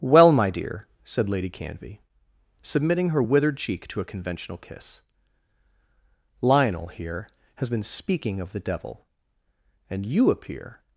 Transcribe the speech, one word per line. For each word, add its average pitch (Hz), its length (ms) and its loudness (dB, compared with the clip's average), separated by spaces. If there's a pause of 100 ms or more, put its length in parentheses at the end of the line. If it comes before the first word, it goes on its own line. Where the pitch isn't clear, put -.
"Well, 160 300 10
my 113 180 4
dear," 90 380 -8 (160)
said 104 260 -2
Lady 92 220 -2
Canvey, - 480 -12 (640)
submitting 175 480 0
her 156 120 0
withered 139 360 2
cheek - 320 -8
to - 120 -6
a 92 40 -6
conventional 90 520 -8
kiss. - 460 -18 (1400)
"Lionel, 123 460 2
here, 85 420 -10 (280)
has 127 120 -6
been 117 140 -4
speaking 104 580 -4
of 90 120 -8
the 104 80 -6
devil, - 460 -8 (840)
and 98 160 -6
you 190 240 2
appear. - 520 -8 (140)